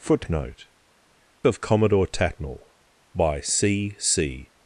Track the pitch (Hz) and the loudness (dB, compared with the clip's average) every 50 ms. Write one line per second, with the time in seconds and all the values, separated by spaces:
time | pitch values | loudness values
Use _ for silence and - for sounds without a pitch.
0 | - - 160 160 - - - - - 58 - - - _ _ _ _ _ _ _ | 2 2 0 0 2 -4 -4 -4 -4 -6 -12 -18 -20 _ _ _ _ _ _ _
1 | _ _ _ _ _ _ _ _ - 131 107 - - - 110 107 110 104 104 98 | _ _ _ _ _ _ _ _ 2 2 2 2 0 2 4 4 4 4 4 2
2 | 92 - - - 92 85 - - 78 69 62 - - _ _ _ _ _ _ _ | 2 0 0 -2 -2 -2 -2 -6 -10 -10 -10 -14 -18 _ _ _ _ _ _ _
3 | _ _ _ 90 85 78 73 73 - - - - - 101 101 101 101 101 104 - | _ _ _ 0 2 2 0 -2 -4 -4 -2 0 0 0 0 -2 -4 -6 -8 -4
4 | - - - 98 80 69 64 65 65 _ _ _ _ | -2 -2 0 0 0 -2 -4 -10 -14 _ _ _ _